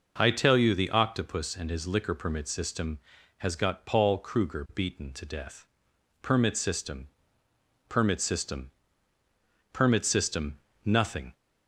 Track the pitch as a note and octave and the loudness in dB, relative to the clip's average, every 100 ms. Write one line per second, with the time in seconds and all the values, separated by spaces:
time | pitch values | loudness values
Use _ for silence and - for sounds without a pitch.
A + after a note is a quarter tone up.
0 | _ - A2+ A#2+ C#3+ B2+ A#2+ F#2 F#2+ A2 | _ 2 2 4 4 6 6 4 2 2
1 | A2 - E2 E2+ D#2 - E2 E2 F2 G2+ | 2 -2 -6 -6 -6 -6 -6 -4 -2 -2
2 | - E2 F2 D#2 D2 - E2 - E2 D2+ | -2 -4 -4 -4 -6 -6 -6 -6 -6 -8
3 | _ - _ _ F#2+ E2+ F#2+ F2+ - A2+ | _ -20 _ _ -6 0 -2 -2 0 4
4 | G#2 F#2+ - B2 F2+ D#2 D2 - F#2 - | 4 2 -2 -2 -2 -4 -8 -4 -6 -6
5 | C#2 - D2+ D#2 C#2 - _ _ _ _ | -12 -12 -10 -10 -10 -16 _ _ _ _
6 | _ _ - C3 A2+ - - F2 - C2+ | _ _ 0 2 2 0 -4 -4 -8 -12
7 | C2+ _ _ _ _ _ _ _ _ B2 | -14 _ _ _ _ _ _ _ _ 0
8 | G#2+ F2 - F2 - C#2+ C2 _ _ _ | 2 0 -2 -4 -4 -8 -10 _ _ _
9 | _ _ _ _ _ _ _ - B2+ A2 | _ _ _ _ _ _ _ 2 4 4
10 | - G#2+ - F2 D2 C#2+ _ _ G#2 A2+ | 4 0 0 -4 -6 -8 _ _ 2 2
11 | G#2 - C2 _ _ _ | 2 -6 -12 _ _ _